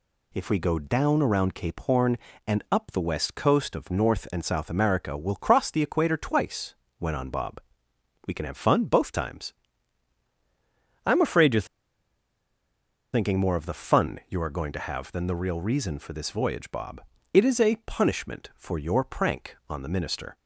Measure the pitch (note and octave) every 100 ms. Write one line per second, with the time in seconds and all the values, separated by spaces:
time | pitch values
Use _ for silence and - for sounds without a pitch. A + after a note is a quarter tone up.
0 | _ _ _ - - G2+ F2 E2 C#2+ B2
1 | D3 D3+ C3+ G2+ F#2+ - E2+ - - B2+
2 | B2 A#2+ - - - G#2 - G#3 - F#2+
3 | E2 D2+ - - D3 C#3+ - D#2+ - F2+
4 | A2 A2 - F2 - D#2+ - F2 G#2+ F#2
5 | - C#2+ E2+ G2+ - B3+ - D#3 D3 -
6 | D#3+ D#3+ - D4+ - - - _ _ _
7 | E2 D2 C2 C2 A1 - _ _ _ _
8 | _ _ - F2+ C#2 - A2 F3+ E3+ -
9 | D4+ - A#1 G1+ - _ _ _ _ _
10 | _ _ _ _ _ _ _ _ _ _
11 | - C#4+ D#4 F3 D#3 A2+ - _ _ _
12 | _ _ _ _ _ _ _ _ _ _
13 | _ A#2+ G#2 F#2+ F#2+ F2 E2 D#2 - C#3+
14 | D2+ G#1 _ F#2 D#2+ D#2 D2+ C#2+ - C2
15 | - F2+ F2+ F2 F#2 E2+ F#2+ C#3 G#2 C#2+
16 | - D2+ D2 G#2+ A#2+ A#1+ - A#1 - -
17 | - _ _ F#3 B3 B3+ A3 A3+ - -
18 | F#3+ - - - - _ - E2+ D2 G#2+
19 | C3 - F#3+ C2+ - - _ D2 C2+ F#2
20 | D2+ - - -